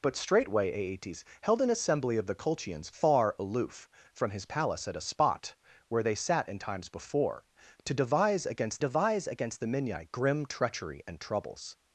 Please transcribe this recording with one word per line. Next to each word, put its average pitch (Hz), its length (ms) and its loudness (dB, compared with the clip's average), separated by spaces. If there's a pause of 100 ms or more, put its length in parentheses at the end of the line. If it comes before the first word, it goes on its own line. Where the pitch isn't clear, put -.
But 139 120 2
straightway 107 560 4
Aeetes 95 520 -6 (200)
held 233 180 4
an 254 80 4
assembly 147 480 2
of 104 80 0
the 98 80 -2
Colchians 95 560 -4
far 131 480 4
aloof 101 500 -4 (280)
from 113 160 0
his 98 160 -8
palace 131 400 -2
at 92 80 -8
a 80 60 -8
spot - 540 0 (340)
where 113 120 2
they 110 140 2
sat 160 340 0
in 101 80 -6
times 95 320 -8
before, 90 560 -2 (400)
to - 80 -2
devise 151 540 2
against 110 340 -2
devise 170 520 0
against 120 320 -6
the 120 60 -2
Minyae 113 440 -2
grim 139 360 0
treachery 85 600 -4
and 85 140 -12
troubles. - 560 -6 (180)